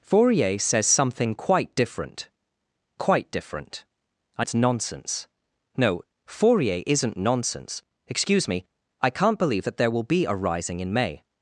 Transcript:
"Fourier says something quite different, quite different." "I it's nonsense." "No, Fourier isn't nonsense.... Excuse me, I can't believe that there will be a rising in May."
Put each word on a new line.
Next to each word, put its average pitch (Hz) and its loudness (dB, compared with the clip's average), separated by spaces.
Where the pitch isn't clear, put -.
"Fourier 185 2
says 110 0
something 127 2
quite - 0
different, - -4
quite - 0
different." - -8
"I 120 -2
it's 117 -4
nonsense." 117 -2
"No, 107 0
Fourier 151 2
isn't 139 0
nonsense.... 110 -2
Excuse - 0
me, 90 -2
I 131 2
can't 208 0
believe 117 0
that - -6
there 117 2
will 117 -2
be 170 0
a 101 -2
rising 90 -2
in 92 -4
May." 104 -2